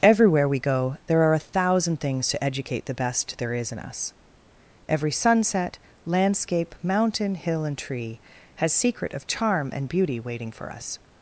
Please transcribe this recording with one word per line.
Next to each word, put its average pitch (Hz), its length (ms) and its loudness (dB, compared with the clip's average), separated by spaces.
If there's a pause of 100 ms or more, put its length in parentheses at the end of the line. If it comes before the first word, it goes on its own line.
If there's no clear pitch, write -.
Everywhere 196 440 6
we 139 120 0
go 131 460 0
there 165 160 4
are 156 140 6
a 156 40 0
thousand 180 600 0
things 131 300 -2
to - 140 -4
educate 135 440 -4
the 131 80 -4
best - 420 -4
there 117 160 -4
is 120 180 -4
in 117 60 -8
us. - 360 -10 (760)
Every 156 220 0
sunset, 214 640 2 (280)
landscape, 180 760 0
mountain, 202 540 0
hill, 160 300 -2
and 143 120 -2
tree 113 420 -8 (360)
has 160 180 0
secret - 400 0
of - 140 -10
charm 180 440 0
and 135 160 -4
beauty 156 320 0
waiting 117 320 -6
for - 200 -12
us. - 320 -12 (220)